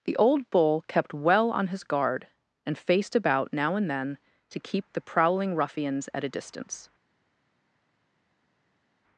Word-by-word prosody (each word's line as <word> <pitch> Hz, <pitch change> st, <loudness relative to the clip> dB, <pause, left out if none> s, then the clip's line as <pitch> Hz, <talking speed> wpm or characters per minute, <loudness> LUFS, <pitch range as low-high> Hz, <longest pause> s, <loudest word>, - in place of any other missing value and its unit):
The -, -, -2 dB
old 255 Hz, +3 st, +4 dB
bull 160 Hz, -3 st, +3 dB
kept 165 Hz, -2 st, -1 dB
well 185 Hz, +10 st, +4 dB
on 195 Hz, -, 0 dB
his 195 Hz, +1 st, -8 dB
guard, 135 Hz, -3 st, -1 dB, 0.4 s
and 150 Hz, -, -3 dB
faced 195 Hz, +8 st, 0 dB
about 135 Hz, -, +2 dB
now 150 Hz, +5 st, 0 dB
and 205 Hz, -4 st, -1 dB
then 140 Hz, 0 st, -4 dB, 0.3 s
to -, -, -9 dB
keep 195 Hz, -2 st, -5 dB
the -, -, -4 dB
prowling 180 Hz, +3 st, +2 dB
ruffians 145 Hz, -2 st, -3 dB
at 140 Hz, -, -6 dB
a 140 Hz, -, -2 dB
distance. -, -, -10 dB
165 Hz, 145 wpm, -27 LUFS, 140-195 Hz, 0.4 s, old